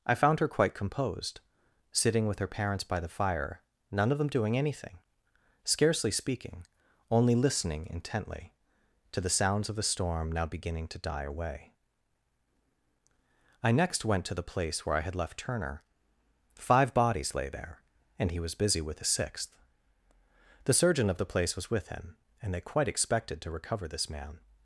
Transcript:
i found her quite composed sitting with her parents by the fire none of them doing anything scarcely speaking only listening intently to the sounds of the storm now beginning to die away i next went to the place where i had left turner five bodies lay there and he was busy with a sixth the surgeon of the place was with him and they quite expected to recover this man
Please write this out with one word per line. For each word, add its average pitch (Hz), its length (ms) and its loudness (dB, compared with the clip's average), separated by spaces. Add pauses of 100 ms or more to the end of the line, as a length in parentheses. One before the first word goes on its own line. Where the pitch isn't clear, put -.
i 120 100 2
found 151 240 4
her 156 80 2
quite 101 260 2
composed - 680 -4 (500)
sitting 113 340 2
with 101 140 0
her 98 80 0
parents 101 360 -2
by 90 160 -2
the 85 80 -4
fire 87 540 -2 (300)
none 101 200 2
of 143 60 2
them 147 120 0
doing 117 280 2
anything 139 400 -4 (680)
scarcely 151 480 2
speaking - 540 -4 (460)
only 120 240 8
listening 90 540 2
intently - 640 -8 (580)
to 101 100 -2
the 90 80 -2
sounds 101 400 2
of 107 60 -6
the 107 80 -4
storm 82 480 0
now 82 140 0
beginning 80 420 -6
to 85 120 -12
die 73 240 -4
away 76 500 -6 (1900)
i 113 100 4
next 160 340 2
went 101 200 2
to - 100 -6
the 87 60 -2
place 82 440 -4
where 78 100 2
i 80 60 2
had 87 140 -4
left 85 220 -4
turner 87 460 -6 (720)
five 127 380 4
bodies 113 420 2
lay 67 140 -2
there - 340 -12 (340)
and 90 140 2
he 87 80 -4
was 82 160 -4
busy 104 260 0
with 76 200 -6
a - 40 -10
sixth - 500 -2 (1080)
the 135 100 4
surgeon 143 360 6
of 90 80 0
the 101 80 0
place 90 300 0
was - 140 -8
with 104 200 -2
him - 260 -12 (260)
and 95 120 -4
they 87 80 -4
quite 147 260 0
expected - 540 -2
to 85 100 -8
recover 87 360 -6
this 78 220 -6
man 73 300 -10 (260)